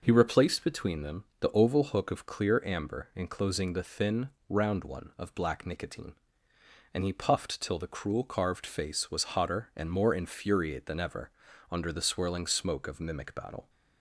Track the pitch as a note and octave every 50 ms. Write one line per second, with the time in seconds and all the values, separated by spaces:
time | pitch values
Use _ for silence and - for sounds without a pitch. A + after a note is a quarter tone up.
0 | - - A2+ A#2 A#2 - - C3 C3+ - - - - F2 - - - G2 E2 D2+
1 | D2 D2 D#2 F#2 - _ _ _ - - - G#2 A2 A#2+ C3+ D3 C#3 - - G2+
2 | F#2+ - - - - - - - G#2 G2+ A2 - - F#2+ F#2 E2 D2+ D2 - -
3 | - - _ F#2 F2+ - - - G2+ F#2+ F#2 G2 F#2+ F2+ E2 F2+ F2 - - -
4 | G2+ G#2 G#2+ A#2 B2+ C3+ _ _ _ _ G2 G#2 G#2 G#2+ G#2 F#2 - - - C2
5 | - - _ - F2 - _ - F2 E2 D2+ - - F2+ F2 - - D#2 - -
6 | - - - _ _ _ _ _ _ _ _ _ _ - - - _ _ - F2+
7 | F#2+ G2 F#2 - - - C#3 - - - - - - - F#2 E2 - - - -
8 | - G2+ G2+ A#2 B2+ - - - F#2 F2+ F#2 - - - - - D#2 D2 D2+ -
9 | - - - E2+ - - - F#2+ F2 E2+ F2 G#2+ A#2 - _ - D#2+ E2 F2 F#2
10 | G2+ A#2 F2 F#2 F2 - - - - G2+ G2+ F#2+ E2 D#2 C#2+ B1+ - - E2 E2
11 | F2 D#2+ - - - - _ _ - - - - - _ F2 E2+ D#2+ E2 D2+ D#2+
12 | - - - - F2+ F2 F2+ F2 F2 - - - - F2+ D#2 C2+ - - D2+ -
13 | E2 E2 D#2+ C#2+ - - - - - - - - - _ _ _ _ _ _ _